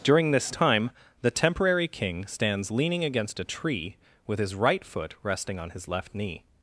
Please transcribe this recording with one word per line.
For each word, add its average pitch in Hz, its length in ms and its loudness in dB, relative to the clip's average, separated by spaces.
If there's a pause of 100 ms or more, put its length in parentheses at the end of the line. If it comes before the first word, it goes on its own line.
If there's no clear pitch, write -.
During 156 280 6
this 135 180 2
time 120 400 4 (340)
the 127 80 4
temporary 175 580 2
king 92 360 -4
stands 101 460 -2
leaning 165 320 0
against 120 380 -2
a 92 40 -4
tree 98 520 -6 (300)
with 104 120 -2
his 101 160 -2
right 131 300 2
foot 80 380 -6
resting 95 360 -4
on 85 120 -8
his - 180 -12
left 90 260 -6
knee. 101 300 -6 (180)